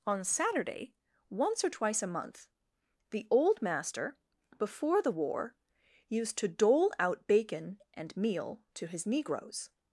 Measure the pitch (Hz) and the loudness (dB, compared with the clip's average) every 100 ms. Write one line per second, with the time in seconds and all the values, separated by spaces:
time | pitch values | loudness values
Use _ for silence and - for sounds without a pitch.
0 | - 202 185 - 403 370 - - - _ | -2 -2 -2 0 0 0 -4 -8 -14 _
1 | _ _ _ 196 311 440 359 - 214 214 | _ _ _ -2 0 0 -2 0 -2 0
2 | 190 170 - - - _ _ _ _ _ | -2 -6 -8 -14 -20 _ _ _ _ _
3 | _ 214 - 240 339 427 202 151 160 - | _ -8 4 4 6 2 0 -2 -4 -6
4 | 156 - _ _ _ _ 208 - 302 392 | -8 -8 _ _ _ _ -6 -2 0 2
5 | 269 160 143 - 233 _ _ _ _ _ | 2 0 -2 -2 -6 _ _ _ _ _
6 | _ 220 226 - 202 165 214 285 392 - | _ -4 -2 -2 -4 4 6 6 4 2
7 | 180 - - 208 214 156 160 196 _ - | -2 -2 4 4 4 -8 -8 -12 _ -14
8 | 160 - 226 170 113 - _ - 165 170 | -10 -2 0 0 -4 -10 _ -12 -8 -6
9 | 208 277 277 139 - - - _ _ | -2 -2 -2 -6 -6 -12 -14 _ _